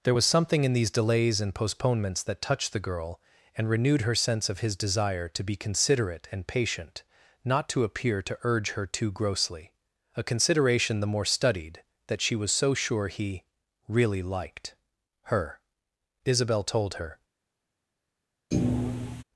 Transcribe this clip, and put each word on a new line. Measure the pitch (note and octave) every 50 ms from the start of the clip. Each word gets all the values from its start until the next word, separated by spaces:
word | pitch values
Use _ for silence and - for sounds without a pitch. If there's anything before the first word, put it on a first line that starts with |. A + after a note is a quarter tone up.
| _
There | B2+ B2+
was | B2 -
something | - - E3 E3+ - E3+ D3+ C#3
in | C3 B2
these | B2 A#2 G#2
delays | - A#2+ A2 A2 A#2 A#2 A#2 A#2 A2 G2+
and | G#2+ G2+ F#2
postponements | - A2+ G#2 - _ - B2+ B2 A2+ G#2 F#2+ F#2 - -
that | - G2+ _
touched | - - C#3 - - -
the | - G#2+
girl | F#2 F#2+ F2+ E2+ E2 E2 - _ _ _ _ _ _ _ _
and | - A2
renewed | A2 A2+ A2 A#2+ C#3 D3 D3
her | G#2 A#2+ A#2
sense | - - - A#2 A2 -
of | - G2 -
his | - A2+ F#2+
desire | - A2 G2+ F#2 A2 G#2 G2+ F#2+ F2 F2 E2+
to | _ - G2
be | G2 G#2
considerate | - - A2 G2 - - - C#3+ B2 A2 F2+ E2+ D#2+ - -
and | - G2 F2
patient, | - - B2+ A#2 - - - E2 D#2 _ - - _ _ _ _ _ _ _ _
not | A#2+ B2+ C#3+ D3+ -
to | - C#3 A#2
appear | G#2 _ - - A#2+ G#2 G2
to | - - - - -
urge | A#2+ A#2 A2+ G#2+ -
her | - - G2+
too | F#2 - - A#2 G#2+
grossly; | F#2+ F#2+ A2 G2+ F#2+ - - - F2+ D#2+ D#2 - _ _ _ _ _ _ _ _ _
a | - A2+
consideration | - B2 A2+ - - E3+ D#3 C#3 B2 A#2+ A#2 - - A2+ G#2
the | G2+ G#2 G#2
more | G#2+ G2
studied | - - - - B2+ G#2+ F2 D#2 D#2+ E2+ - _ _ _ _ _ -
that | A2 -
she | - - B2
was | G#2+ G#2 G2
so | - - D3 C#3 C3+
sure | - - - A#2+ G#2+ G2+
he | F#2+ - - G#2+ G2+ F#2+ F2+ _ _ _ _ _ _ _ _ _ -
"really | G#2+ A#2+ A#2+ G#2+ G2+ F#2+
liked" | F2+ F#2 F#2+ F#2 E2+ - _ - - - - _ _ _ _ _ _ _ _ _ _
her. | - A#2+ G2+ D#2+ C#2+ - _ _ _ _ _ _ _ _ _ _ _ _ _ _
Isabel | C3+ B2+ A#2+ B2+ A2+ A2+ G#2 G2+
told | - - A2+ G#2 G2 -
her | - E2+ D#2 - _ _ _ _ _ _ _ _ _ _ _ _ _ _ _ _ _ _ _ _ _ _ _ _ _ _ _ - A#2 A#2+ A#2+ B2 A#2+ - A#2+ - - - A#2+ B2 - - _ _